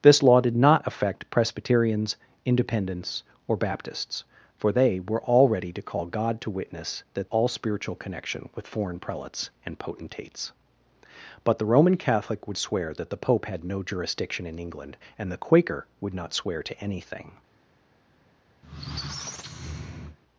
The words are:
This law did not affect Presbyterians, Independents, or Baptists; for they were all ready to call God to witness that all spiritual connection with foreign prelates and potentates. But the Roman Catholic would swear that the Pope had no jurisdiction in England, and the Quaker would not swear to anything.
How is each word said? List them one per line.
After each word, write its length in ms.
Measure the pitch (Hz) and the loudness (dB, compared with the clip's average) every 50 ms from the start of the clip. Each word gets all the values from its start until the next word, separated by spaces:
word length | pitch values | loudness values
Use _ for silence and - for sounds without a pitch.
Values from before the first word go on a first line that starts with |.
This 220 | - 147 143 - 139 | 12 10 10 10 8
law 180 | 131 123 127 | 8 8 8
did 140 | 123 123 117 | 6 4 4
not 300 | 120 127 143 156 - - | 6 8 8 6 6 4
affect 420 | 127 - - 107 101 92 _ - _ | -4 -4 -2 -2 -2 -2 _ -12 _
Presbyterians, 880 | - 120 113 - - 110 - - 123 117 117 113 107 107 107 107 - _ _ _ _ _ _ | 2 2 2 2 -2 -8 0 2 2 4 4 2 2 0 -2 -2 -6 _ _ _ _ _ _
Independents, 800 | 127 123 120 120 - 113 110 98 92 92 87 87 - - - _ _ _ _ _ | 0 2 2 2 0 0 -2 -2 -2 -4 -6 -8 -8 -10 -10 _ _ _ _ _
or 80 | - 113 | -2 0
Baptists; 680 | 92 107 98 98 - - - - - - _ - - - _ _ - - _ _ | 0 0 -2 -2 -6 -8 -12 -10 -10 -10 _ -10 -12 -12 _ _ -20 -20 _ _
for 140 | _ - 107 | _ 0 2
they 280 | 101 123 131 120 95 92 | 4 4 4 4 2 0
were 220 | 87 92 110 117 | -2 -4 -4 -4
all 260 | - - 120 123 139 | 0 4 6 6 6
ready 240 | 123 110 92 92 90 87 | 6 4 0 -2 -6 -8
to 80 | 101 | -8
call 260 | - - - 92 85 | -10 -6 -6 -6 -6
God 340 | 85 - 104 110 117 117 110 | -4 -4 -2 -2 -2 -2 -4
to 80 | - 110 | -6 -6
witness 540 | 95 95 95 - - 82 80 - - - - _ _ | -4 -6 -6 -6 -10 -10 -8 -8 -10 -10 -14 _ _
that 140 | 101 92 _ | -6 -6 _
all 160 | - 113 117 | 2 2 2
spiritual 500 | 123 - - - 113 104 98 - - 92 | 2 0 -2 -4 -4 -4 -2 -4 -8 -8
connection 520 | - - 98 92 - - - - - - - _ | -8 -8 -10 -10 -8 -8 -10 -10 -10 -10 -10 _
with 120 | 110 - - | -12 -12 -8
foreign 300 | - 110 104 92 87 87 | -4 -4 -4 -4 -6 -8
prelates 520 | - - 92 76 69 - - - - - _ _ _ | -8 -8 -8 -8 -10 -10 -10 -10 -12 -12 _ _ _
and 120 | 82 82 _ | -12 -10 _
potentates. 760 | - - - - 82 - - - - - _ - - - _ _ _ _ _ _ _ _ _ _ _ - - - - - - - _ | -10 -10 -10 -10 -12 -12 -12 -12 -14 -14 _ -14 -14 -14 _ _ _ _ _ _ _ _ _ _ _ -20 -20 -20 -20 -20 -20 0 _
But 140 | 117 110 - | 2 2 2
the 80 | 113 | 2
Roman 320 | 104 117 135 165 185 190 175 | 6 6 6 8 6 4 2
Catholic 500 | - - 117 107 - - 113 - - - | 2 0 0 0 0 -2 -6 -6 -6 -8
would 80 | 98 | -8
swear 360 | - - - 110 98 85 80 76 | -6 -4 -2 -2 -2 -2 -4 -6
that 160 | - 85 - | -8 -6 -8
the 60 | 104 | -8
Pope 280 | - - - 123 104 - | -4 2 2 2 2 0
had 180 | - 98 85 | -6 -8 -8
no 220 | 80 90 98 98 92 | -6 -6 -6 -4 -4
jurisdiction 600 | - 101 90 87 - - - 95 - - - 90 | -6 -6 -6 -6 -6 -6 -6 -6 -6 -6 -10 -8
in 120 | 85 82 85 | -10 -8 -10
England, 380 | 87 85 78 73 69 71 69 _ - - - | -10 -10 -10 -12 -14 -14 -16 _ -20 -20 -12
and 140 | - 104 90 | -8 -6 -6
the 60 | 90 | -6
Quaker 500 | - - - 160 170 170 - 156 139 - _ _ _ | -8 2 6 6 6 6 2 -6 -8 -10 _ _ _
would 140 | 101 101 92 | -8 -8 -6
not 180 | 90 85 - | -8 -8 -6
swear 280 | - - - 98 85 78 - | -8 -6 -6 -4 -6 -6 -6
to 120 | - - - | -8 -10 -8
anything. 560 | 101 101 98 87 - - - - - - - - _ _ _ _ _ _ _ _ _ _ _ _ _ _ _ _ _ _ _ _ _ _ _ _ - 69 71 71 69 71 71 73 71 71 - - - - - - - - - - 71 76 76 - - - - - - - - _ _ _ _ | -6 -6 -6 -6 -8 -10 -14 -14 -14 -18 -20 -20 _ _ _ _ _ _ _ _ _ _ _ _ _ _ _ _ _ _ _ _ _ _ _ _ -20 -20 -16 -14 -12 -10 -10 -8 -8 -8 -10 -10 -10 -12 -12 -12 -16 -16 -16 -14 -12 -10 -10 -10 -10 -12 -12 -14 -14 -16 -18 _ _ _ _